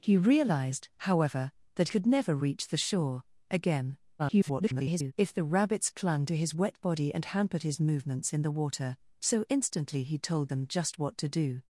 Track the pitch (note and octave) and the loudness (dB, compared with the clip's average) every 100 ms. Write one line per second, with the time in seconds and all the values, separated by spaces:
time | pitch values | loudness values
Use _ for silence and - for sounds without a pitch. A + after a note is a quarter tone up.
0 | - G3 G3 D4 C4 D3 C3 C3 - _ | 6 6 6 4 4 2 0 -4 -10 _
1 | G3 F3 D3 C3+ C3 - - - E3+ A3 | 0 2 2 0 -6 -10 -10 -2 2 2
2 | G3+ C#4 B3 C#3+ C#3+ C#3 - D3+ - G3 | 4 2 2 0 0 -2 -4 -4 0 0
3 | C#3+ B2+ - - _ F#3 F3 D3 C3 C#3 | 0 -4 -10 -20 _ -2 0 0 -2 -8
4 | - - D#3 G3+ F#3+ C3 G3+ C3 C#3 E3+ | -18 -4 2 4 4 0 0 0 -2 -2
5 | C#3 - G3 - D3+ F#3 G#3 G#3 - - | -4 -2 -2 0 0 2 2 0 -4 -2
6 | F#3 D3 C#3+ D#3+ D#3+ D#3 G3+ _ F#3 D#3+ | 0 0 0 0 -2 0 -2 _ -4 0
7 | C#3+ C#3+ - G3 G3+ E3 D#3 C#3+ D#3 D3 | -2 -2 -2 -2 0 -2 -4 0 0 0
8 | C#3 C3 - D3+ D3+ D3+ D3 - C3 C3 | -2 -4 -2 -2 -2 -2 -4 -4 -6 -8
9 | - _ - A3+ G#3+ C#4 - F3 C#3+ C#3+ | -16 _ -2 0 0 0 0 -4 -2 -4
10 | C3 D3+ - D#3+ C#3 C3+ C3+ F3+ D#3+ - | -2 -4 -2 -2 0 -2 -2 -2 -4 -4
11 | C#3+ - D3+ E3 C#3+ B2+ - | -6 -4 -4 0 -2 -4 -10